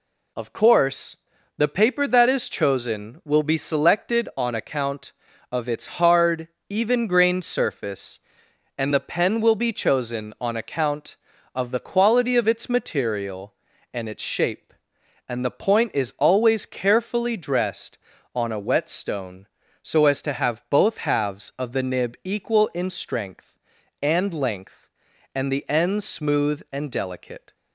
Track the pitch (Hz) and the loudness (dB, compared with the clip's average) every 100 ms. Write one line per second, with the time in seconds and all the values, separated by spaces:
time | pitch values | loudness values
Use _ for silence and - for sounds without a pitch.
0 | _ _ _ - 107 - 220 208 135 - | _ _ _ -10 -10 2 6 6 4 -2
1 | - - _ _ _ - 147 - 226 254 | -8 -12 _ _ _ -2 0 4 2 2
2 | 277 240 240 269 - - 147 131 120 104 | 2 4 4 2 -4 0 2 2 -2 -6
3 | 104 135 - 151 147 160 - 151 156 208 | -6 -14 0 2 2 -2 0 2 2 2
4 | - 233 220 - 123 117 - 151 139 143 | 0 -2 -2 -4 -2 -2 -6 -4 -4 -4
5 | - _ _ _ _ 127 120 117 - - | -12 _ _ _ _ -6 -2 -4 -4 2
6 | 170 175 170 165 165 _ _ 202 220 240 | 4 4 2 0 -8 _ _ -4 0 0
7 | 226 180 180 180 - - 113 - 101 98 | 2 2 2 0 -2 0 -2 -2 -10 -8
8 | - - _ _ _ _ _ - 139 143 | -10 -12 _ _ _ _ _ -6 0 0
9 | - 170 180 220 226 214 233 - 165 135 | -2 -2 0 2 2 2 -2 -2 0 0
10 | 113 113 107 - 120 117 - - 151 147 | 0 -6 -8 -6 -4 -4 -6 -2 -2 -2
11 | - - _ _ _ 131 123 123 - 185 | -8 -18 _ _ _ -6 -4 -4 -2 2
12 | 202 247 247 247 220 233 - 240 - 147 | 4 4 2 2 2 -2 -2 -2 -2 -2
13 | 117 104 98 95 101 _ _ _ _ 123 | -2 -2 -4 -8 -12 _ _ _ _ -8
14 | 113 107 - - 143 110 _ _ _ _ | -8 -6 -6 0 -2 -2 _ _ _ _
15 | _ _ - 123 127 _ - 208 233 143 | _ _ -8 -4 -4 _ 2 2 2 -2
16 | 127 - 151 196 226 226 - - 196 220 | -4 2 4 6 4 2 -4 -2 2 2
17 | 220 240 240 226 147 131 104 - - - | 2 -4 -2 -6 -2 0 0 -4 -12 -14
18 | _ _ _ 123 117 110 101 143 - - | _ _ _ -6 -4 -4 0 -2 0 -6
19 | - 101 92 92 98 _ _ _ - 160 | -4 -6 -8 -14 -20 _ _ _ -2 2
20 | 151 143 151 127 131 113 _ 143 202 - | 4 2 -4 -2 -2 -2 _ 2 4 0
21 | 160 120 104 98 - - 123 131 131 127 | -2 0 -2 -6 -14 -8 -4 -2 -2 -2
22 | 120 - 185 202 - 220 214 175 180 - | -2 -4 -6 -6 0 2 2 -2 -4 -4
23 | - 123 98 - _ _ _ _ _ _ | -2 -4 -4 -12 _ _ _ _ _ _
24 | 143 170 196 165 131 98 95 _ _ _ | 0 0 -2 -2 -2 -2 -10 _ _ _
25 | _ _ _ 135 135 135 - 151 180 208 | _ _ _ -4 -2 -2 0 0 0 0
26 | 202 - 147 147 147 151 - 139 147 120 | -2 -2 0 0 0 -4 -8 -8 -4 -4
27 | 95 90 - 98 _ _ _ | -6 -8 -12 -16 _ _ _